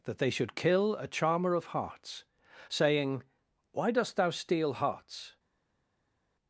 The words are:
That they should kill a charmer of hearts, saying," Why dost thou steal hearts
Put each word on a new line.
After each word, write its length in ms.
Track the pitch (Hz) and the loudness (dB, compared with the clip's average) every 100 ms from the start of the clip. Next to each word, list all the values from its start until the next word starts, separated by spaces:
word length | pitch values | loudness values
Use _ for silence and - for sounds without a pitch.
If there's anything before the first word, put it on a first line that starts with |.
That 120 | - 107 | -10 -2
they 120 | 131 | -2
should 260 | - 113 | 0 -4
kill 400 | - 160 185 208 | 0 4 4 2
a 120 | 208 131 | -2 -6
charmer 460 | - 160 170 180 | -2 0 2 2
of 140 | 175 - | 0 -2
hearts, 560 | 151 90 - - - _ _ _ - - | -4 -4 -10 -16 -16 _ _ _ -20 -10
saying," 520 | - 151 147 139 131 - _ _ _ _ | 2 4 4 0 -4 -8 _ _ _ _
Why 200 | 123 190 | -2 0
dost 240 | 240 214 - | 0 0 0
thou 140 | 175 | 0
steal 440 | - - 165 151 | 0 -2 0 0
hearts 600 | 117 139 - _ - - _ _ _ _ _ _ _ _ _ _ _ | 0 -2 -2 _ -16 -16 _ _ _ _ _ _ _ _ _ _ _